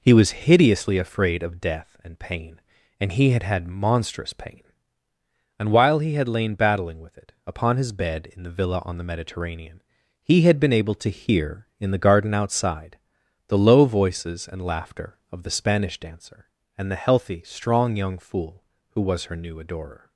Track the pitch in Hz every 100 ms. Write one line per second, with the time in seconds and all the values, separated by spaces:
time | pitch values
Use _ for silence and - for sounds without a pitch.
0 | - 113 104 - - 175 139 98 - 95
1 | 90 - 92 85 85 87 87 80 - _
2 | 87 82 - 87 82 82 _ _ _ _
3 | 98 95 135 123 92 95 85 95 104 120
4 | 107 - - - - - _ _ _ _
5 | _ _ _ _ _ _ 107 110 135 156
6 | 156 147 123 113 110 104 107 104 85 80
7 | 82 - _ _ - - 120 123 123 101
8 | 87 80 85 - 87 87 92 90 - 87
9 | 87 82 80 - 85 82 80 82 _ _
10 | _ _ - 175 170 151 143 117 107 104
11 | 107 - - 95 76 - _ _ 98 95
12 | 101 104 107 104 104 - 95 78 80 -
13 | _ _ _ _ _ 101 104 127 139 107
14 | 95 90 85 85 - 95 90 82 - -
15 | 85 _ _ 90 92 - 110 104 95 -
16 | 82 82 - - _ _ _ - 95 95
17 | - 127 - 85 - - - 117 120 104
18 | 95 92 _ 98 80 - _ _ _ -
19 | 95 87 - 85 85 80 78 85 76 -
20 | _